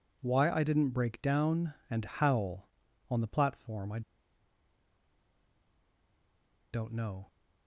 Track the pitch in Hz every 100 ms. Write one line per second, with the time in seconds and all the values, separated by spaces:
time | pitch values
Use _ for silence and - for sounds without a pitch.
0 | _ _ 123 127 151 165 151 151 143 123
1 | 120 - 139 143 151 165 170 - _ 117
2 | 104 - 147 117 98 92 - _ _ _
3 | _ 120 117 - 139 - - 107 98 110
4 | 110 _ _ _ _ _ _ _ _ _
5 | _ _ _ _ _ _ _ _ _ _
6 | _ _ _ _ _ _ _ 117 113 113
7 | 110 95 92 _ _ _